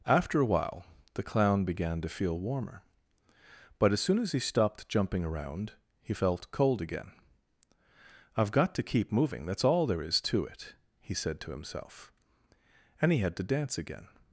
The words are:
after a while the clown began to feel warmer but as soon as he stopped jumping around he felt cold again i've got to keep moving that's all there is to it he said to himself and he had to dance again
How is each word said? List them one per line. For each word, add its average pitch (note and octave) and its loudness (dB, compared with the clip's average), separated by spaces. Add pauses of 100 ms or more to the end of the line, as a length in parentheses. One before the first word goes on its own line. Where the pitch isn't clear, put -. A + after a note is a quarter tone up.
after D#3+ 2
a C3+ 4
while F2+ 0 (280)
the - -4
clown G2+ 4
began E2+ -2
to E2 -4
feel F2 -2
warmer A#2 -6 (920)
but G2+ 6
as G#2 0
soon F#3 4
as A3+ -2
he C3+ 0
stopped - 0
jumping F#2+ 0
around D#2+ -6 (280)
he - -6
felt F2+ -2
cold C3+ 0
again E2+ -8 (1200)
i've G#2+ 0
got D#3+ 2
to A2+ -2
keep - 0
moving G#2 0
that's G2 -4
all D#3+ 4
there E2+ 0
is D#2 -2
to F2+ 0
it - -14 (260)
he - -8
said - -4
to - -10
himself - -12 (880)
and E3 4
he D#3 4
had F#2 0
to F#2+ -4
dance C3+ -2
again E2 -10 (260)